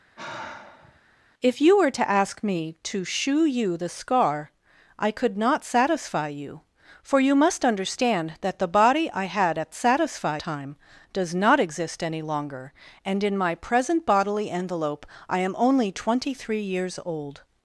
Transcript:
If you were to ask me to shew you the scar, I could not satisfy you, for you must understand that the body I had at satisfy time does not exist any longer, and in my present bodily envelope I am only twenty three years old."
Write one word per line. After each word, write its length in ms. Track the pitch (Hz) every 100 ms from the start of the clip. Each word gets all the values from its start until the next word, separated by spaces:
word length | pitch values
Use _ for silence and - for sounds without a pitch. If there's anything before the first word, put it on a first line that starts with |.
| _ - - - - - - - - _ _ _ _ _
If 180 | 254 240
you 180 | 302 403
were 120 | 302
to 200 | 254 -
ask 320 | 202 196 -
me 340 | 208 180 160 -
to 200 | - 202
shew 400 | 180 - 277 294
you 320 | 320 247 208 170
the 120 | 175
scar, 640 | - - 254 175 147 151 _ _ _ _ -
I 120 | 214
could 260 | 214 240 196
not 280 | 226 311
satisfy 640 | - 247 277 320 - 170 151
you, 340 | 143 143 151 _ _ _ -
for 180 | - 269
you 160 | 269 277
must 280 | 320 -
understand 720 | 254 202 190 - 247 190 160 156
that 180 | 190 -
the 80 | 180
body 420 | 202 226 294 330
I 120 | 190
had 340 | 190 185 180 160
at 140 | 156
satisfy 640 | - 247 247 220 - 170 151
time 380 | 165 147 139 147 _ - _
does 220 | 196 175
not 260 | 175 214 294
exist 420 | 185 156 160 -
any 200 | 165 160
longer, 500 | 156 151 143 131 131 _ - -
and 180 | 196 196
in 160 | 202 196
my 180 | 180 170
present 500 | - 240 262 330 330
bodily 440 | 202 196 208 208
envelope 560 | 175 185 175 151 147 - - -
I 100 | 185
am 140 | 185 -
only 340 | 240 269 208
twenty 420 | - - 247 285
three 280 | 254 - 214
years 360 | 202 185 185 - 180
old." 360 | 156 143 143 _ _